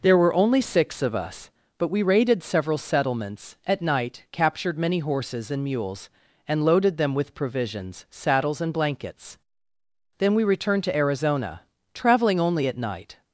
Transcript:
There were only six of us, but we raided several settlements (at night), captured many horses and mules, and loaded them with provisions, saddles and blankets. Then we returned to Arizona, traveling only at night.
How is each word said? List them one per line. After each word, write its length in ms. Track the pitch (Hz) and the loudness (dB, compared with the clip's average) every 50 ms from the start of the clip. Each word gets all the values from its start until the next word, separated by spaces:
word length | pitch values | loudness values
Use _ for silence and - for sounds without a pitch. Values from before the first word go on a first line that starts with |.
There 160 | - 185 185 | 6 6 6
were 160 | 180 175 175 - | 6 6 4 4
only 280 | 175 202 226 254 269 | 4 2 4 4 2
six 420 | 240 - - 170 - - - - 143 | 0 2 0 0 0 0 -2 -4 -4
of 100 | 120 107 | -2 -2
us, 380 | 101 85 82 - - - - _ _ _ _ _ | -4 -6 -6 -12 -16 -20 -20 _ _ _ _ _
but 120 | _ 175 151 | _ -4 -2
we 120 | 175 208 | 0 0
raided 400 | 202 185 190 214 247 233 233 180 | 2 4 4 4 4 4 2 0
several 380 | - - - 165 139 156 156 143 | 0 -2 0 0 0 0 -4 -4
settlements 760 | - - - 143 135 135 123 117 107 101 104 - - - - _ _ | -2 0 0 0 0 0 -2 -4 -6 -8 -10 -12 -16 -20 -20 _ _
(at 160 | - 196 - 170 | -4 -2 -2 0
night), 420 | 165 143 131 120 127 - - - _ | 0 0 0 -2 -4 -8 -14 -20 _
captured 440 | - - 165 156 - - - 185 160 | -2 0 0 0 0 -2 -6 -6 -4
many 220 | 151 170 165 180 | -2 -2 -2 -2
horses 540 | 175 143 151 143 139 131 - - 117 110 107 | -2 -2 -2 -2 -2 -4 -4 -8 -8 -6 -6
and 120 | 143 139 139 | -6 -4 -4
mules, 460 | 139 135 120 104 95 98 - - - _ _ _ _ _ _ _ | -4 -4 -4 -4 -4 -6 -10 -14 -20 _ _ _ _ _ _ _
and 180 | - 151 156 151 | -4 -2 2 4
loaded 320 | 160 165 190 190 196 165 | 4 4 4 4 2 0
them 160 | 151 156 139 135 | 0 -2 0 0
with 220 | 139 143 - _ | -2 -4 -4 _
provisions, 720 | - 147 123 123 131 123 107 104 104 92 92 92 - - _ | -6 -6 -4 -2 -4 -4 -4 -4 -8 -8 -10 -12 -14 -18 _
saddles 520 | - - - 156 135 135 131 147 151 - | -20 -4 0 2 2 2 2 -2 -4 -2
and 120 | 170 165 147 | -4 -4 -2
blankets. 640 | 160 156 147 139 - - 90 - _ - - - _ _ _ _ _ _ _ _ _ _ _ _ _ _ _ _ | -2 -2 -2 -2 -6 -8 -12 -12 _ -20 -20 -20 _ _ _ _ _ _ _ _ _ _ _ _ _ _ _ _
Then 160 | _ 190 202 208 | _ 0 2 2
we 100 | 226 226 | 2 2
returned 420 | 202 196 185 - 208 202 196 - | 2 0 0 0 0 0 0 0
to 120 | 185 - | 0 0
Arizona, 680 | 151 147 143 143 131 151 151 147 139 117 87 78 85 _ _ _ _ _ _ | 2 2 0 0 0 0 0 0 0 -2 -6 -8 -12 _ _ _ _ _ _
traveling 480 | _ - - 240 240 240 233 214 190 175 | _ -2 2 4 4 4 4 2 2 2
only 260 | 170 170 175 160 135 | 2 2 2 0 0
at 120 | 131 120 123 | -2 -2 -4
night. 400 | 120 107 95 90 90 - - _ _ _ | -6 -6 -6 -8 -10 -16 -20 _ _ _